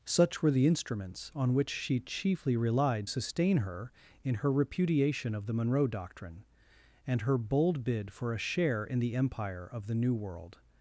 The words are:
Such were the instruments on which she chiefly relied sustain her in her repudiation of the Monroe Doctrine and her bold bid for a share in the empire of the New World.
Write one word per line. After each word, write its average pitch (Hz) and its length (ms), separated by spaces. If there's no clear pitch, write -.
Such - 360
were 156 100
the 131 160
instruments 101 680
on 127 180
which 139 160
she - 300
chiefly 143 580
relied 117 500
sustain 170 520
her 98 340
in 127 120
her 135 160
repudiation 143 840
of 104 120
the 117 60
Monroe 120 340
Doctrine 95 580
and 123 160
her 131 160
bold 139 460
bid 107 280
for 117 200
a 113 60
share 123 460
in 123 140
the 117 160
empire 101 560
of 107 160
the 113 80
New 123 200
World. 87 440